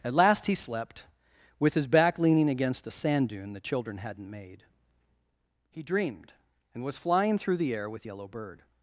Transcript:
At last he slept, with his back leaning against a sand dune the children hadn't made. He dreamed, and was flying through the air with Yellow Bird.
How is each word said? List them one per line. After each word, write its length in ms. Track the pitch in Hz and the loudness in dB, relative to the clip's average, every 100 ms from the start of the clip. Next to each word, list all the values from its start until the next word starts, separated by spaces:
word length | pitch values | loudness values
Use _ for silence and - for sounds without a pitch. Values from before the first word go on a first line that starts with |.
At 100 | 123 | 0
last 340 | 139 190 208 - | 4 4 4 0
he 80 | |
slept, 500 | 190 - 113 117 - - _ _ _ _ _ | -4 -4 -8 -8 -14 -20 _ _ _ _ _
with 160 | 151 | 2
his 120 | 160 135 | 2 4
back 300 | 156 170 175 | 4 4 4
leaning 320 | 165 156 151 | 4 6 4
against 380 | 131 131 127 113 | 2 0 -2 -6
a 40 | |
sand 380 | - 151 147 123 | -4 0 2 0
dune 240 | 104 101 | -2 -8
the 60 | 101 | -10
children 400 | - 131 113 101 | -4 -4 -4 -10
hadn't 300 | 110 101 98 | -10 -12 -12
made. 340 | 104 92 95 _ _ _ _ _ _ _ _ _ _ _ | -14 -14 -20 _ _ _ _ _ _ _ _ _ _ _
He 140 | 165 | -16
dreamed, 500 | 151 190 180 90 - _ _ _ _ | -4 -2 -2 -6 -18 _ _ _ _
and 100 | 117 | -10
was 140 | 131 139 | -8 -6
flying 400 | 170 175 214 208 | 2 2 4 2
through 200 | - 180 | 0 0
the 160 | 151 | 0
air 160 | 110 104 | -2 -6
with 180 | 110 | -10
Yellow 220 | 110 98 98 | -12 -12 -12
Bird. 360 | 110 104 80 _ _ | -12 -12 -16 _ _